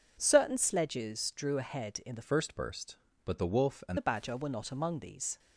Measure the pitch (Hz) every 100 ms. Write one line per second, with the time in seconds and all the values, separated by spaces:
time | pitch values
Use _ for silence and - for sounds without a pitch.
0 | _ - - 294 - 262 - 185 156 127
1 | 110 110 - - 143 143 123 143 107 -
2 | - 117 - 151 - - 62 - - -
3 | _ _ - 90 90 113 135 - - 90
4 | - 120 - 123 147 117 - 135 165 160
5 | 92 95 - - _